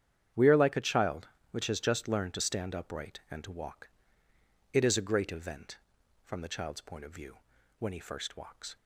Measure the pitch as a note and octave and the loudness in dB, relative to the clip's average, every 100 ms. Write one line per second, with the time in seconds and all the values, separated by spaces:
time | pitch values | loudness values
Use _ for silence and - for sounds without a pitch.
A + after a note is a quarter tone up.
0 | _ _ _ - C3 D3+ C#3 C3 - B2 | _ _ _ 6 8 8 6 4 2 4
1 | G2 D#2 - _ _ F#2+ - G#2 - A#2 | 4 0 -12 _ _ -6 -2 0 2 0
2 | - G#2+ F2+ F#2 - G2+ F#2 F2+ - D#2+ | 0 0 0 -2 -2 -2 -4 -6 -6 -8
3 | D2+ - _ D#2+ G2 E2+ D2+ - - _ | -8 -14 _ -10 -10 -8 -8 -10 -20 _
4 | _ _ _ _ _ _ _ C3+ B2 A2+ | _ _ _ _ _ _ _ 4 4 2
5 | F#2+ G#2+ F#2+ E2+ E2+ D2 - - _ _ | 2 0 0 -6 -8 -10 -14 -20 _ _
6 | _ _ - F2+ E2 - D#2+ D#2 - D#2 | _ _ -10 -8 -6 -6 -6 -8 -12 -12
7 | C#2+ E2 C#2 - _ _ _ _ A2 F2 | -12 -12 -14 -16 _ _ _ _ -6 -6
8 | - C#2 - - - - - - | -8 -8 -8 -10 -16 -14 -16 -16